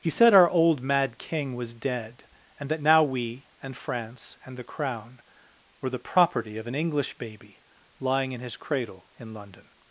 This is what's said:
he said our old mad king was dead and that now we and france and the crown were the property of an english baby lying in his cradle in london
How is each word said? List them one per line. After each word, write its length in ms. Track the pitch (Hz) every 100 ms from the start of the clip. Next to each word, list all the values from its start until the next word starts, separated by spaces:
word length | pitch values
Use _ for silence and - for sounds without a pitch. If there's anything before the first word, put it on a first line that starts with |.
he 80 | 165
said 240 | - 233
our 160 | 202 175
old 320 | 170 165 147
mad 380 | 131 139 135 -
king 360 | - 160 139
was 200 | 123 120
dead 480 | 117 135 123 110 120 - _ _ _
and 100 | 135
that 120 | 160
now 220 | 147 160
we 420 | 151 131 117 123 _ _
and 160 | 135 127
france 600 | - 123 113 123 - -
and 140 | - 127
the 60 |
crown 580 | 120 - 143 117 113 127 _ _ _ _ _ _
were 120 | 131
the 80 | 120
property 580 | - 185 175 123 107 107
of 80 |
an 80 | 110
english 460 | 139 165 147 139 -
baby 420 | 117 107 - - _ _ _ _
lying 320 | 127 135 131
in 100 | 131
his 160 | 127 -
cradle 480 | - 139 113 95 _ -
in 140 | 113
london 320 | 110 101 101 - _ _